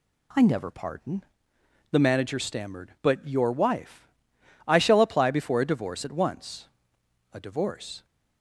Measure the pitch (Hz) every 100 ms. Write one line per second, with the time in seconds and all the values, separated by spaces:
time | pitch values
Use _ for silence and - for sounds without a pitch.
0 | _ _ _ - 233 104 87 - 87 82
1 | - 190 _ _ _ _ _ _ _ 151
2 | 135 131 123 131 - 120 101 92 90 _
3 | 147 131 151 135 120 127 226 240 - -
4 | _ _ _ _ _ _ - 165 - 214
5 | 220 151 131 143 - 120 139 139 98 90
6 | 135 147 170 78 - - - _ _ _
7 | _ _ _ 104 98 117 196 87 - -
8 | _ _ _ _